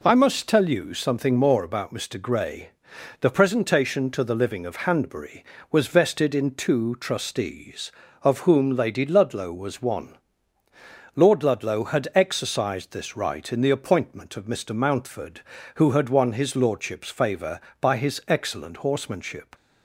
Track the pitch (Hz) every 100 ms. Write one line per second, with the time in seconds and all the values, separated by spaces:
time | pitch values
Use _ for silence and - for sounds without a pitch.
0 | 185 247 269 - - 220 185 110 78 87
1 | - 120 139 123 139 120 98 104 92 110
2 | - 95 98 117 82 78 - _ _ -
3 | - - 127 - 196 226 190 156 131 143
4 | 131 127 120 113 120 101 87 - - 170
5 | - 80 71 - - - - 156 123 175
6 | 160 - 151 147 139 135 - 131 113 120
7 | - 110 - - 90 69 - - - -
8 | - _ 139 131 - 151 135 127 113 120
9 | 143 185 156 107 92 90 98 - 123 98
10 | 64 - _ _ _ _ _ _ - -
11 | - - 180 175 143 120 110 107 107 151
12 | 131 190 185 - 127 - 104 95 - 95
13 | - - 92 76 - 120 135 131 - 175
14 | - 101 87 - 101 117 - 110 139 135
15 | - - 78 - - - - - 156 139
16 | 123 135 123 110 139 135 123 101 - 90
17 | - - 117 92 80 85 - _ 131 123
18 | 143 - - 160 - 101 80 85 143 139
19 | - 95 - 80 - - _ _